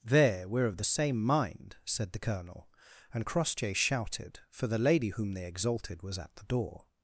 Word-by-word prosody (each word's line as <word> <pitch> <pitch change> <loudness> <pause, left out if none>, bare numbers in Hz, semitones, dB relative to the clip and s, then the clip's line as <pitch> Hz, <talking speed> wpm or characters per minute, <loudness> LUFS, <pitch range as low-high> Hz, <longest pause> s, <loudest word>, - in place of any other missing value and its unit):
"There 115 -8 +6
we're 125 +5 +2
of 105 -7 -2
the - - -6
same 135 0 +2
mind," 145 +6 +1
said 90 - -2
the 110 - -6
colonel, 95 -6 -6 0.4
and 115 -2 -3
Crossjay 140 - 0
shouted, 115 0 0
for 130 - -3
the 115 -1 0
lady 140 -1 +5
whom 100 +1 -4
they 95 -1 -7
exalted 95 0 -3
was 95 -1 -5
at 90 - -13
the - - -19
door. 115 -2 -3
110 Hz, 190 wpm, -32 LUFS, 95-125 Hz, 0.4 s, There